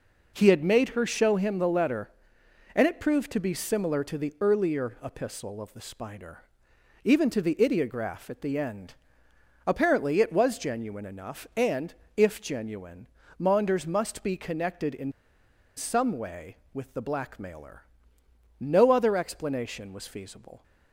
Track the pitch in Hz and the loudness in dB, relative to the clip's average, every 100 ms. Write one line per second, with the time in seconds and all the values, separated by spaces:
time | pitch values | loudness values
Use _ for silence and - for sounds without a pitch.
0 | _ _ _ - 208 170 170 226 269 240 | _ _ _ 6 6 8 6 4 4 0
1 | 240 - 220 202 202 190 175 175 160 113 | -2 2 2 2 0 0 0 2 0 -2
2 | 104 _ _ _ _ _ - - 302 339 | -8 _ _ _ _ _ -4 2 2 2
3 | 302 294 - 220 185 160 - 214 180 147 | 0 0 0 -2 -2 -4 -2 -2 0 -2
4 | 139 156 147 - 202 208 180 147 123 - | -2 -4 -6 0 2 4 2 0 -4 -6
5 | 127 - 120 - 104 104 104 - - - | -14 -8 -10 -8 -12 -10 -12 -14 -18 -12
6 | 110 104 87 82 _ _ _ _ _ _ | -12 -12 -16 -18 _ _ _ _ _ _
7 | 196 302 285 220 165 156 247 170 127 120 | 2 4 4 2 0 2 2 2 -2 -4
8 | 107 85 - - 143 139 139 104 90 - | -6 -8 -14 -8 -4 -4 -4 -8 -16 -20
9 | _ _ _ _ _ _ - - 339 240 | _ _ _ _ _ _ -2 2 4 4
10 | 143 165 220 170 254 226 151 113 110 101 | 2 2 4 4 2 2 -4 -4 -6 -8
11 | 101 95 95 143 - - 240 135 165 - | -10 -10 -12 -12 -8 -2 0 0 -6 -14
12 | _ - 214 - - 127 110 104 90 90 | _ 4 4 2 -8 -6 -6 -10 -12 -18
13 | 117 _ - - 180 202 202 185 156 190 | -20 _ -20 -2 2 2 2 0 0 -2
14 | 226 - 202 185 - 160 170 - 151 - | -2 -6 -6 -6 -6 -4 -4 -2 -4 -4
15 | 139 - _ _ _ _ _ - - 240 | -8 -10 _ _ _ _ _ -12 -2 0
16 | 262 143 98 87 87 - _ 135 131 131 | 0 -2 -6 -10 -14 -20 _ -12 -8 -8
17 | 117 147 127 - 95 80 69 52 _ _ | -6 -6 -6 -12 -12 -12 -18 -20 _ _
18 | _ _ _ _ _ _ 131 170 254 254 | _ _ _ _ _ _ 2 6 6 6
19 | 220 190 165 - 151 135 117 - 101 98 | 4 0 -4 -6 -4 -4 -4 -10 -12 -14
20 | - 104 95 - - - _ _ _ | -12 -14 -14 -18 -20 -20 _ _ _